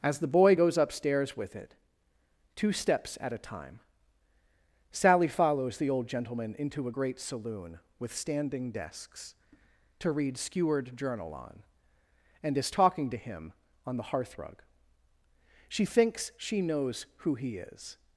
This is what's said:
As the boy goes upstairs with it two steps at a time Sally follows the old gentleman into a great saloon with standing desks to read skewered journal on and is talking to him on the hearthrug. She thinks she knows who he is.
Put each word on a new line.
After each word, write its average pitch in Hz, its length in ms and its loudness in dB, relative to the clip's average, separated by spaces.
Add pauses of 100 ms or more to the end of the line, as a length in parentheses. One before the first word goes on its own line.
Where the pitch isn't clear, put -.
As 143 160 0
the 165 80 -2
boy 185 280 8
goes 170 240 6
upstairs 139 580 0
with 104 200 -8
it - 200 -14 (800)
two 214 160 2
steps - 500 0
at 120 100 -6
a 113 60 -6
time 82 420 -12 (1120)
Sally 180 360 6
follows 139 500 2
the 139 120 0
old 127 180 0
gentleman 117 500 -6
into 143 300 -4
a 120 40 -4
great 127 300 -4
saloon 104 600 -10 (200)
with - 160 -8
standing 139 560 -4
desks - 640 -10 (640)
to 170 120 -2
read 139 260 -2
skewered 143 580 -2
journal 117 380 -6
on 64 300 -14 (800)
and 143 160 -2
is 131 120 -2
talking 175 400 4
to 120 80 -6
him 82 340 -12 (340)
on 127 120 -4
the 120 60 -4
hearthrug. - 560 -6 (1080)
She - 160 0
thinks 226 540 2
she 202 240 -2
knows 147 440 0 (120)
who 156 180 0
he 117 220 -6
is. - 400 -14 (180)